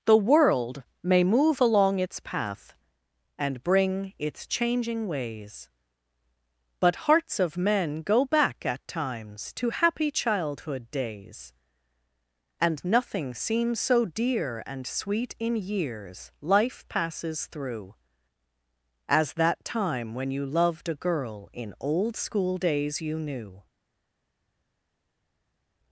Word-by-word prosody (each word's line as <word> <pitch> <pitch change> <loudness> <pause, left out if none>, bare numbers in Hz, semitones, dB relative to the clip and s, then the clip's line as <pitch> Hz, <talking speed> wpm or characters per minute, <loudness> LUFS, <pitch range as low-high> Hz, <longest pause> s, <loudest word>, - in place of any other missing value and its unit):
The 220 0 +9
world 200 - +4 0.2
may 180 0 +5
move 270 - +4
along 200 -5 +5
its 185 -1 -3
path 100 -2 -6 0.6
and 135 -3 -3
bring 190 +1 +2
its 150 0 -6
changing 235 -2 -1
ways. 110 - -7 1.1
But 175 - +2
hearts 320 -4 +4
of 175 -3 +1
men 180 -5 0
go 220 - +3
back 300 +2 +2
at 125 - -3
times 115 -9 -6
to 240 - -1
happy 320 +3 +2
childhood 150 - -2
days, 105 - -7 1.1
And 165 -3 +1
nothing 195 - +1
seems 230 - 0
so 240 -1 +4
dear 200 - -2
and 135 -2 -8
sweet 210 - -3
in 230 +1 -1
years 140 - -5
life 200 +10 +2
passes 165 -1 -3
through 120 - -8 1.1
As 155 -3 +3
that 165 0 +1
time 130 - -3
when 135 +1 -3
you 140 +1 -3
loved 170 +3 +1
a 165 - -1
girl 135 - -3
in 115 -4 -9
old 180 +11 -1
school 185 -3 -1
days 150 -4 0
you 155 0 -3
knew. 120 -11 -7
170 Hz, 115 wpm, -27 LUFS, 135-215 Hz, 1.1 s, The